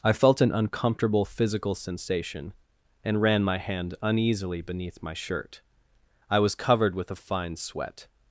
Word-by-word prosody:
I 110 Hz, -, +6 dB
felt 135 Hz, +4 st, +6 dB
an 125 Hz, -3 st, +6 dB
uncomfortable 110 Hz, -1 st, +1 dB
physical 105 Hz, -2 st, -1 dB
sensation 90 Hz, -1 st, -5 dB, 0.5 s
and 105 Hz, -1 st, 0 dB
ran 110 Hz, -2 st, +5 dB
my 95 Hz, -1 st, +1 dB
hand 90 Hz, -2 st, -5 dB
uneasily 110 Hz, -5 st, +1 dB
beneath 90 Hz, 0 st, -8 dB
my 80 Hz, 0 st, -8 dB
shirt. -, -, -6 dB, 0.7 s
I 105 Hz, -, +5 dB
was 105 Hz, -1 st, +4 dB
covered 110 Hz, -7 st, +3 dB
with 95 Hz, 0 st, -6 dB
a -, -, -5 dB
fine 90 Hz, -3 st, -5 dB
sweat. -, -, -7 dB
105 Hz, 150 wpm, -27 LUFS, 90-110 Hz, 0.7 s, I